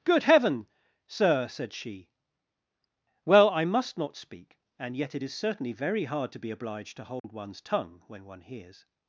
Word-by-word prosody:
"Good 340 -3 +4
Heaven! 220 - +5 0.4
sir," - - +2
said - - -10
she 95 -4 -12 1.1
"Well, 205 +4 +8
I 160 -4 -1
must 250 +7 -1
not 150 -4 -6
speak, 90 - -18 0.2
and 125 +1 -9
yet 145 -1 -5
it 145 -2 -7
is 135 0 -8
certainly 210 - -4
very 190 - -3
hard 145 -4 -5
to - - -15
be 115 -1 -8
obliged 105 -2 -10
to - - -14
hold 125 -4 -12
one's 100 -3 -13
tongue 85 +1 -5
when 105 -3 -17
one 95 -2 -19
hears." 95 -5 -18
125 Hz, 180 wpm, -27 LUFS, 105-175 Hz, 1.1 s, Well